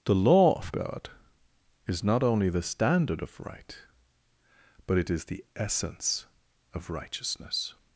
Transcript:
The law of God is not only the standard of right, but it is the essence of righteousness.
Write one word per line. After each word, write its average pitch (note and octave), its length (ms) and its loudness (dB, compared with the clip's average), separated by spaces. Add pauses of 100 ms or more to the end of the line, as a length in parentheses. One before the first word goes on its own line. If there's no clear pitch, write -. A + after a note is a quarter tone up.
The G2+ 100 4
law D3+ 420 6
of - 160 -8
God - 380 -6 (760)
is F#2 180 -4
not A2+ 200 2
only G#2+ 260 4
the F2 120 2
standard C#3+ 600 0
of - 180 -10
right, - 360 -14 (1080)
but F#2 140 2
it E2+ 100 0
is E2+ 160 0
the - 180 -8 (120)
essence - 720 -4 (460)
of F2 180 -8
righteousness. - 800 -6 (240)